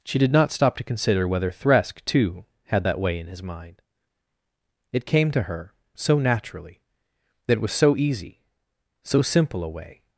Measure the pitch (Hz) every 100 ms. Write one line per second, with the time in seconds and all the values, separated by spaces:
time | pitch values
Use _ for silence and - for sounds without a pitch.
0 | - 131 131 151 147 - 135 - - 117
1 | - 95 92 92 92 - 139 127 - -
2 | - 147 101 87 - _ _ 104 90 87
3 | 95 85 82 92 92 85 87 _ _ _
4 | _ _ _ _ _ _ _ _ _ 127
5 | - 156 156 139 90 82 87 _ _ -
6 | - 147 131 117 - - - - _ _
7 | _ _ _ _ - 113 107 - 147 135
8 | 147 117 76 _ _ _ _ _ _ _
9 | - 139 - 170 160 92 80 80 - -
10 | _